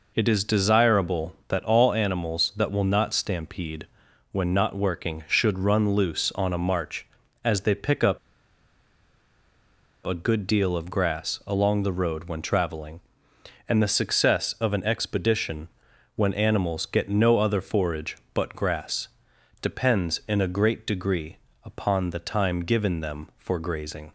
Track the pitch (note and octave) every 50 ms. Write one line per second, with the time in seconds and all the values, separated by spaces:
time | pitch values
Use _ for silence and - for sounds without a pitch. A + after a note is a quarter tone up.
0 | _ _ _ - G#2+ A2+ A2 G2 F#2+ - A2 G2+ F#2+ G2+ G#2+ A2+ A#2+ A#2 A2 G2+
1 | F#2 D#2+ F2+ E2 D#2+ E2+ - _ _ _ G2 F#2 - A2 A2 A#2 B2 B2 F#2+ A2
2 | G#2+ G2 F#2 F2+ E2+ E2 D#2+ E2 - - - A2 G#2+ D2+ G2 G2+ G2 F#2+ G2 G#2
3 | A2 D2+ - - - - F#2+ E2+ D#2+ - - - E2+ D#2 D#2 D2+ - _ _ _
4 | _ _ _ _ _ _ - G2 F2+ F2 F2+ G2 G#2 - - G2 G2+ F#2+ E2+ -
5 | - F2 D#2+ D#2 D#2 - - - - A2 F#2+ F#2+ F#2+ G2+ G#2 G#2+ G#2+ G#2 G2+ G#2
6 | G2 F2 D#2 - - - - - F#2+ F#2 F2+ F2 F2 F#2 F#2 F2 D#2 - - -
7 | - _ _ _ _ _ _ _ - A#2+ G#2+ F#2+ - G#2+ G2+ - - - D3 -
8 | - G#2 F#2 - _ _ _ _ _ _ _ _ _ _ _ _ _ _ _ _
9 | _ _ _ _ _ _ _ _ _ _ _ _ _ _ _ _ _ _ _ _
10 | _ F#2 F#2 E2+ E2+ - A2+ G#2+ F#2+ G2+ G#2+ G#2 G2 F#2 F2+ E2+ D#2+ F#2 - G2
11 | F#2 E2+ D#2 D#2 - - - - - - G2+ G2 G2+ G#2 G#2+ G#2 G2 G2 F2+ F2+
12 | F2+ E2+ D#2+ D#2 E2+ E2+ E2 D#2+ D#2 - - F#2+ F2 E2 E2 D#2+ D#2 D2+ D#2+ E2+
13 | _ _ _ _ _ _ _ _ _ - - - _ - A#2+ G#2+ A2 G2+ - -
14 | A2 - - - - C3 G#2 F2 - - - _ A2+ G#2 G2+ G2 - G#2 A2+ -
15 | - - - F#2+ E2+ A2+ A2 G#2+ - - E2 D#2 F2+ - _ _ _ _ _ _
16 | _ _ _ - G#2 G2+ - G2+ G#2+ G#2+ A2 G2+ F#2 E2+ E2 D#2 - - - A2
17 | - - G2+ G#2 A2+ A#2 A#2 G#2 G#2+ G#2 G#2 F#2+ - - - G#2 F#2 F2 D#2+ D#2
18 | D2+ - - - _ _ _ A2 D#2+ - - - G#2 F#2 E2+ D#2 - - - -
19 | - - _ _ _ _ _ _ _ _ _ _ - G#2 - - - C3 A#2 G2
20 | F2 E2+ - - - - G#2+ G2+ G2 F2+ F2+ G2 G#2 A2 A2 - - - G#2 F#2
21 | F2 G2 F#2+ E2+ D#2 D#2 - _ _ _ _ _ _ - - - - G#2+ G2 F#2+
22 | F#2 F2+ E2 E2+ - - - G#2+ G2 F#2 F2 F2 E2+ E2+ A2+ A2+ G#2 G2 F2 D#2+
23 | D#2 D#2 D2 D2+ D#2 - _ _ _ - F#2 E2+ D#2+ F2 E2 D#2 D2+ D#2+ - D#2+
24 | D2+ D2